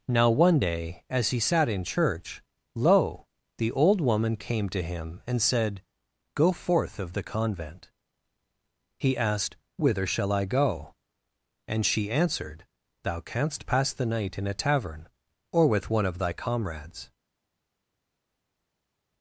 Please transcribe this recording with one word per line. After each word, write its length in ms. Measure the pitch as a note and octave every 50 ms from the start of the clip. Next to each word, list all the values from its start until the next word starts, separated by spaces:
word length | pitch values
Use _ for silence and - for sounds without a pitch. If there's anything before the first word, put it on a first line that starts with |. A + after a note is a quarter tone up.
| _
Now 220 | - B2 A#2 A#2+ A#2+
one 300 | A#2 B2+ E3 F3+ F3
day 480 | C#3 G2+ F2 E2+ E2 E2 E2 E2+ - _ _
as 200 | B2+ B2+ A#2 -
he 100 | C3 A#2+
sat 280 | - - F3 E3 D3+ B2
in 160 | G#2+ F#2+ F2+
church, 560 | - - E3+ E3+ B2 E2+ F2 - - - - _ _ _ _ _ _ _
lo! 500 | A#2 A#2 D#3+ G3 F#3+ A#2+ E2 C2+ - - _ _ _ _ _ _
the 160 | - A#2 A2+
old 280 | - C3 C#3+ F#3 G#3 F#3+
woman 360 | D#3 B2 A2 G#2+ A2 A2+ A2+
came 320 | - - - A#2+ A2 G2+ F#2
to 120 | - G2
him 400 | E2+ E2+ F2 E2+ D#2+ E2 E2+ F#2+ _
and 160 | - B2 A#2+
said, 400 | - - C3 A#2+ A2+ G#2+ G2+ F#2+ _ _ _ _ _ _ _ _ _ _ _
"Go 180 | - D3+ F3+
forth 480 | F3+ - - - F3+ D3+ F2+ - - -
of 140 | G2 F2 F2
the 80 | G2+ -
convent." 680 | - - A2 A2+ A2+ G2+ F2 D#2+ D2 E2+ - - _ _ _ _ _ _ _ _ _ _ _ _ _ _ _ _ _ _ _ _ _ _
He 200 | _ - C3 C3
asked, 400 | - A#2 G#2+ G#2 G#2 - - - _ _ _ _
"Whither 320 | - D#3+ C3+ G#2+ F#2+ F#2+
shall 240 | - - - G#2 G2
I 140 | G2+ G2+ G2+
go?" 500 | F#2+ B2 C3 C#3+ A#2+ E2+ D2+ D2+ - _ _ _ _ _ _ _ _ _ _ _ _ _ _ _
and 180 | - A2+ A2 G#2
she 280 | - - A2 G#2 G2+
answered, 520 | A2+ C#3 F3 E3 - - - D2+ D#2 E2 - _ _ _ _ _ _ _
"Thou 160 | _ F#2+ E2+ E2+
canst 480 | - - - A#2+ C3+ D#3+ - - -
pass 260 | - C3 C3 C#3 -
the 140 | - - C3
night 320 | A2+ A2+ A2+ G#2 F#2 - -
in 80 | G2
a 80 | G2+ G2
tavern 540 | - - C#3 D3 C#3 G#2+ E2+ D#2 D#2+ D#2+ - _ _ _ _ _ _ _ _
or 160 | - E3+ E3
with 240 | C#3 G#2+ G2+ - -
one 140 | A2+ A2 G2+
of 140 | F#2 F2 F2
thy 140 | F#2 F2
comrades." 760 | E2+ - - A#2+ A#2+ A#2+ G#2+ F2 D#2 D2 C#2+ E2 - - - - _ _ _ _ _ _ _ _ _ _ _ _ _ _ _ _ _ _ _ _ _ _ _ _ _ _ _ _ _ _ _ _ _ _ _ _ _ _ _ _ _ _